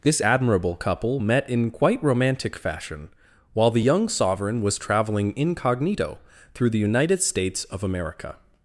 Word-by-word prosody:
This 150 +1 +3
admirable 105 -9 +2
couple 115 +9 -2
met 120 +4 +1
in 120 -2 0
quite 145 - +2
romantic 130 -1 +1
fashion 80 0 -8 0.4
while 115 +1 +4
the 115 -1 +2
young 185 - +3
sovereign 100 - 0
was 100 -1 0
traveling 105 -1 -1
incognito 155 +3 -1 0.4
through 120 -1 +1
the 110 - -1
United 130 - +2
States 95 - 0
of 95 - -11
America. 90 -5 -6
115 Hz, 145 wpm, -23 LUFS, 100-135 Hz, 0.4 s, while